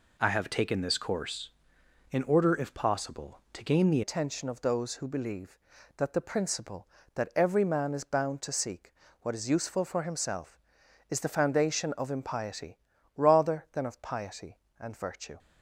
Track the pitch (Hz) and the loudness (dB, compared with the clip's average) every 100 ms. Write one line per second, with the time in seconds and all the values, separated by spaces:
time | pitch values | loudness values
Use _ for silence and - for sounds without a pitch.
0 | _ _ 107 101 92 - 107 101 90 - | _ _ 0 2 -2 -2 0 0 0 -2
1 | - 90 76 - - _ _ _ _ _ | -2 -4 -4 -10 -12 _ _ _ _ _
2 | _ 131 131 156 165 156 135 - 113 101 | _ -4 4 4 6 2 -2 0 0 0
3 | - 76 73 - _ - - 156 185 147 | -4 -12 -14 -16 _ -12 0 4 6 4
4 | 104 175 143 - 131 123 127 120 120 - | 0 -4 -4 -4 -8 -2 0 0 -2 -8
5 | 135 143 117 98 95 _ _ - - - | -6 -4 -4 -6 -10 _ _ -20 -20 -4
6 | 139 175 - 220 190 - - 92 - _ | -2 -2 -2 -2 -2 -4 -8 -12 -14 _
7 | _ - 120 - 180 202 190 156 143 143 | _ -4 -2 2 4 4 2 2 0 -4
8 | - 139 139 139 - 135 117 92 - _ | -2 0 0 -4 -4 -4 -4 -6 -14 _
9 | - _ 120 113 113 160 - 190 180 180 | -20 _ -6 -4 0 0 0 -4 -2 -4
10 | 160 165 - 95 78 _ _ _ _ _ | -4 -4 -4 -4 -8 _ _ _ _ _
11 | _ 143 160 - 143 143 156 - 165 - | _ -4 -2 2 4 4 2 0 -4 -4
12 | 131 135 - 120 107 - 80 - _ _ | -4 -4 -4 -6 -6 -10 -14 -16 _ _
13 | _ - 151 156 160 156 - 151 131 - | _ 4 8 8 6 -2 -4 -6 -6 -8
14 | - 120 98 - 85 - _ _ 117 110 | -8 -6 -8 -12 -16 -18 _ _ -12 -6
15 | 95 - - 73 _ _ | -8 -8 -16 -16 _ _